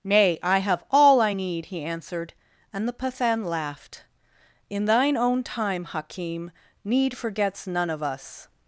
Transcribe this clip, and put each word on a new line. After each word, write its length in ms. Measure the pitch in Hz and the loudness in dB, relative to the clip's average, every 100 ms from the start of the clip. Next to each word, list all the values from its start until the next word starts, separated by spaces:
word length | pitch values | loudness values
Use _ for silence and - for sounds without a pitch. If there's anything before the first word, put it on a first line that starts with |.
"Nay, 360 | 190 208 196 165 | 4 4 4 2
I 160 | 180 196 | 0 0
have 240 | 196 175 - | 2 -2 2
all 280 | 277 285 269 | 6 8 6
I 120 | 214 | 2
need!" 360 | 196 185 170 165 | 0 -4 -4 -6
he 160 | 180 | -8
answered, 500 | 151 165 - 175 170 _ _ _ _ | -6 -8 -6 -8 -8 _ _ _ _
and 140 | 202 226 | -6 -4
the 60 | |
Pathan 520 | 240 262 - 240 226 | -4 -6 -2 0 0
laughed. 600 | 190 165 151 143 - - _ _ _ _ _ _ _ | -2 -2 -4 -8 -16 -20 _ _ _ _ _ _ _
"In 160 | 202 | -2
thine 320 | 208 226 285 269 | 2 4 4 2
own 260 | 247 254 | 2 0
time, 420 | 247 - 208 185 | -4 -4 -2 -4
hakim! 640 | 175 165 - - 170 165 170 _ _ _ | -4 -6 -6 -8 -6 -6 -8 _ _ _
Need 320 | 196 254 269 254 | -2 0 0 -2
forgets 500 | 226 202 202 - - | -6 -2 -2 -2 -6
none 220 | 175 175 | -2 -2
of 140 | 156 | -2
us!" 460 | 147 135 - - - _ | -4 -6 -12 -20 -20 _